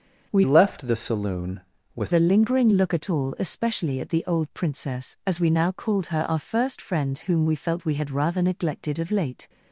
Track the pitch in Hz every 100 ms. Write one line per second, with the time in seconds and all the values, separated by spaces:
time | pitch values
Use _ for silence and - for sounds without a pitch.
0 | _ _ _ 196 135 147 165 - 120 117
1 | - 110 101 92 90 92 _ _ _ -
2 | 104 170 170 202 220 262 240 190 185 165
3 | - 160 135 - 196 - 226 - 156 131
4 | - 165 170 165 156 - 165 139 143 127
5 | - - - 170 165 160 170 - - 202
6 | 175 156 147 160 - 226 262 - - 165
7 | 139 135 - 165 156 156 - 170 160 147
8 | 143 139 156 175 180 180 165 - 151 147
9 | 170 208 139 123 - _ _